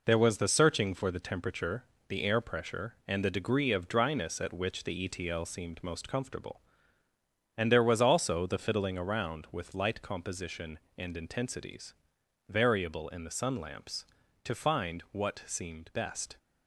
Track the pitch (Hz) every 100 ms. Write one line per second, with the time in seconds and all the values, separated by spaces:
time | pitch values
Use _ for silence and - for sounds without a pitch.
0 | - 113 117 104 101 - 156 - 98 92
1 | 95 87 - 92 90 - 85 113 - _
2 | _ 98 101 113 - 82 - - 107 -
3 | - 98 98 95 92 135 139 98 87 117
4 | 123 147 80 - 82 87 92 - - 90
5 | 92 - 87 85 85 - 85 82 90 85
6 | - 135 131 - - - _ _ _ _
7 | _ _ _ _ _ - 113 120 117 113
8 | 123 165 - 85 90 98 - 107 98 92
9 | 90 110 87 80 - 87 85 95 101 -
10 | - 95 92 90 87 - 82 76 _ -
11 | 90 85 82 - 123 - 95 - - _
12 | _ _ _ _ - 101 120 104 87 80
13 | 78 87 82 - 127 123 78 57 - -
14 | - _ _ _ - 120 156 151 90 85
15 | - 98 101 - - - 87 80 82 117
16 | 98 - - - _ _